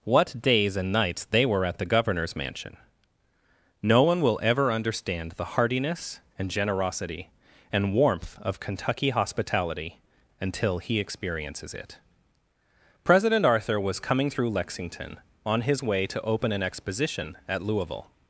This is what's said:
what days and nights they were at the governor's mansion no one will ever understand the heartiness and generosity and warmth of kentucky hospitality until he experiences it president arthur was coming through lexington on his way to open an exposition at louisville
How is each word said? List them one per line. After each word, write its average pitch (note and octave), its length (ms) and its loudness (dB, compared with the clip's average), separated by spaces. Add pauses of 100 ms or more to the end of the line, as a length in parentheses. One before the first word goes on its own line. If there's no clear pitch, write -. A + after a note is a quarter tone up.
what C3 380 4
days G#2 340 4
and F#2 160 -2
nights G2 340 0
they A#2+ 200 4
were G2+ 180 2
at F2 140 -2
the G2 80 -2
governor's F2+ 500 0
mansion - 400 -8 (1080)
no A2 180 6
one E3+ 220 4
will A#2+ 200 2
ever B2 300 2
understand G2+ 640 -4
the - 260 -4
heartiness B2+ 640 -2 (160)
and F#2+ 120 -4
generosity F#2+ 800 -4 (380)
and G2 240 0
warmth A2 460 2
of G2 200 -4
kentucky A#2 500 -2
hospitality F#2 920 -2 (400)
until F#2+ 380 -2
he G#2+ 220 -2
experiences D#2+ 720 -8
it - 240 -14 (1040)
president G#3 400 4
arthur A2+ 360 2
was G2 200 -2
coming C3+ 300 0
through B2 220 0
lexington E2+ 640 -6 (300)
on A2 160 2
his C3 200 0
way G2 260 0
to - 160 -6
open A2 280 0
an G2 120 0
exposition F#2+ 720 -4 (100)
at F#2+ 140 -2
louisville G2+ 460 -4 (220)